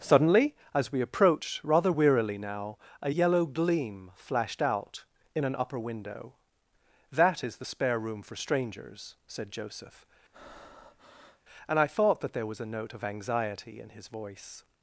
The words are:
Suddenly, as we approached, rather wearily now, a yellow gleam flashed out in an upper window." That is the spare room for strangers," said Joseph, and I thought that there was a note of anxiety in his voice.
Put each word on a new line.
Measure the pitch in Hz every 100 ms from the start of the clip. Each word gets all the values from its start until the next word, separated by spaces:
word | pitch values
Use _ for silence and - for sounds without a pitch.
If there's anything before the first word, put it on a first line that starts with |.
Suddenly, | - 139 160 202 294 _ _
as | 143 123
we | 135
approached, | 120 - 190 151 - -
rather | 151 156 185
wearily | 151 147 131 107 101
now, | 104 104 104 107 - -
a | 143
yellow | 151 175 175 160
gleam | 123 175 170 117 98 92
flashed | - - 127 110 -
out | 147 104 - - _ _ _
in | 156
an | 135
upper | 131 127 131
window." | 113 113 101 110 117 _ _ _ _ _ _ _ _
That | 131 175 170
is | 120 -
the |
spare | - - 131 117
room | 110 107
for | 98 113
strangers," | - 143 120 104 - 104 - - _
said | - 104
Joseph, | 113 107 - - - _ _ _ - - - - - - _ - - - _ _ - -
and | 156
I | 151
thought | - 214 170
that | 135
there | 123 110
was | 110
a | 110
note | 110 110
of | 113
anxiety | 104 104 101 117 107 101 - 113
in | 113
his | 113 -
voice. | 110 104 98 - - _ _